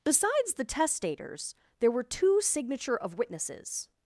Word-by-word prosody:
Besides 400 - +4
the 265 - -3
testator's, 315 +3 -2 0.3
there 235 0 +5
were 250 +1 -2
two 380 - +3
signature 275 - 0
of 190 -5 -9
witnesses. 165 -9 -5
275 Hz, 135 wpm, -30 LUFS, 240-370 Hz, 0.3 s, there